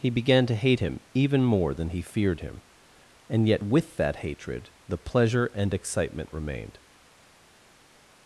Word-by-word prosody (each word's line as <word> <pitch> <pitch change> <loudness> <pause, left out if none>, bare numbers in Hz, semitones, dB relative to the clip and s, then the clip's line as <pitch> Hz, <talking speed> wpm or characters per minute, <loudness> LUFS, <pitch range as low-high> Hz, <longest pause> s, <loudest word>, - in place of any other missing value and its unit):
He 130 - +2
began 125 +1 +4
to 120 - 0
hate 125 +2 +3
him - - -4
even 135 0 +3
more 95 - +2
than 80 +1 -5
he 90 0 -5
feared 95 -5 -1
him, - - -13 0.7
and 110 -1 +2
yet 105 -1 +3
with 160 +10 +1
that - - 0
hatred 70 -5 -9 0.2
the - - -5
pleasure 120 0 +2
and 100 -1 -1
excitement 95 - -3
remained. 75 -4 -9
110 Hz, 155 wpm, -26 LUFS, 90-125 Hz, 0.7 s, began